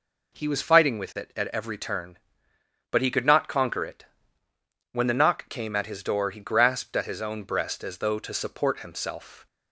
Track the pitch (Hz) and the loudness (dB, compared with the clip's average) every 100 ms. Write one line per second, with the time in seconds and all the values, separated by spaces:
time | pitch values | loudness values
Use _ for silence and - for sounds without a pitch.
0 | _ _ _ - 151 147 - 165 151 113 | _ _ _ -6 -2 -2 6 6 6 0
1 | 95 - - - 104 110 113 104 - 98 | -4 -6 -8 -4 -4 -4 -6 -8 -4 -6
2 | 87 87 _ _ _ _ _ _ _ 120 | -6 -18 _ _ _ _ _ _ _ 0
3 | 127 - 135 151 - 139 127 95 82 - | 2 2 4 4 4 0 0 -2 -6 -8
4 | - _ _ _ _ _ _ _ _ 120 | -20 _ _ _ _ _ _ _ _ -2
5 | 123 123 156 170 - 131 110 104 101 98 | 0 4 4 2 -8 -8 -4 -4 -4 -6
6 | 110 101 101 101 101 110 123 127 - 110 | -2 0 0 -4 0 4 4 2 -6 -6
7 | 101 92 107 107 98 92 87 - 101 90 | -4 -6 -6 -6 -4 -4 -4 -6 -8 -4
8 | 110 107 - 107 107 - 139 131 90 80 | -2 -2 -6 -6 -8 -2 -2 -2 -10 -8
9 | - 82 - - - _ _ | -8 -8 -14 -20 -20 _ _